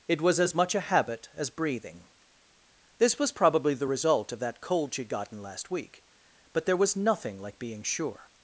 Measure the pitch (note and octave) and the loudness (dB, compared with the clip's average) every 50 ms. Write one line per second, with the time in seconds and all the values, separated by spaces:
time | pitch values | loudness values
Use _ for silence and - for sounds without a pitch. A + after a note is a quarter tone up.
0 | _ - E3+ D3+ D#3+ F3+ E3 D#3 F3+ F3+ F3+ E3+ F3+ F3+ - G3+ E3 - G3 D#3 | _ 0 0 4 4 4 4 4 2 2 4 2 0 2 0 -4 -2 2 2 2
1 | B2+ B2 A#2 - - - - D#3+ D3+ B2+ _ - D#3+ D#3 C3 A2+ - E2+ E2 F2 | 2 2 -6 -10 -10 -18 -8 -8 -8 -8 _ -4 -4 -2 -4 -4 -8 -12 -18 -18
2 | F2+ _ _ _ _ _ _ _ _ _ _ _ _ _ _ _ _ _ _ _ | -20 _ _ _ _ _ _ _ _ _ _ _ _ _ _ _ _ _ _ _
3 | A#3 A#3+ - - C#4+ - - - F#3+ D#3+ D3+ D#3 C3 D3 C#3+ A#2+ C#3+ C3+ C3+ B2+ | 2 2 4 0 -2 -2 2 4 4 6 6 6 2 2 0 0 -2 -2 -2 0
4 | - D#3+ D3+ A#2 G#2 - B2 G#2 B2 A#2 A#2 _ - - F3+ E3+ D3+ C3+ - - | 2 2 2 2 0 -4 -6 -6 -6 -6 -6 _ -4 -2 0 0 0 -4 -6 -10
5 | B2 G#2+ B2 G#2 G#2 - A2 G#2 G2+ G2 F#2+ - - - F#3 E3 A2+ - - - | -8 -6 -6 -6 -6 -8 -10 -12 -12 -12 -12 -12 -8 -6 -6 -6 -6 -10 -20 -20
6 | _ _ _ _ _ _ _ _ _ _ _ D#3+ D#3+ - F#3 F3 G3 F#3+ - G3 | _ _ _ _ _ _ _ _ _ _ _ -2 0 2 4 4 4 2 2 0
7 | G3 A3 G#3 - - A2 G2 G2 G2 G#2 - _ B2 A#2 A2 G#2+ G#2 - - - | 2 0 0 0 -4 -8 -8 -8 -12 -12 -10 _ -10 -10 -8 -8 -6 -6 -4 -4
8 | D#3+ C3 G2+ - - - _ _ | -4 -6 -6 -10 -20 -20 _ _